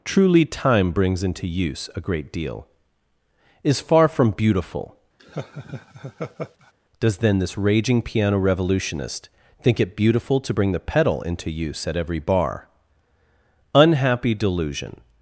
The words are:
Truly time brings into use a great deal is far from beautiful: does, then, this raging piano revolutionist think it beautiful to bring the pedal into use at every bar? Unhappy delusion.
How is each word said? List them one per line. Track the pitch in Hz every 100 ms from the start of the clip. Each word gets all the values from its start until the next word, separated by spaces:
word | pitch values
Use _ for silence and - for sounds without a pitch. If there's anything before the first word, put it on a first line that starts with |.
Truly | - - 190 170
time | 156 - 139 113 90
brings | 85 92 92
into | 95 82 92
use | 85 85 64 -
a | -
great | 90 82 67
deal | 85 73 55 - _ _ _ _ _ _ _ _ _
is | - 131
far | - 160 160
from | - 120
beautiful: | 92 110 92 - - - _ _ _ - - - - - 135 - - 135 _ 160 - 160 _ _ _ _ _
does, | 113 101
then, | 113 98
this | 90 -
raging | 101 110 110 120
piano | - 117 104 101
revolutionist | 95 92 92 95 - 76 64 - - _ _ _
think | 127 110
it | 98 -
beautiful | 107 113 - 135
to | -
bring | 110 98
the | 87
pedal | - 151 151 73
into | 85 85 82
use | 80 80 69 -
at | 80
every | 82 82
bar? | 73 95 73 - - _ _ _ _ _ _ _ _ _ _
Unhappy | 139 160 147 135 123 123
delusion. | 107 104 90 78 69 58 - _ _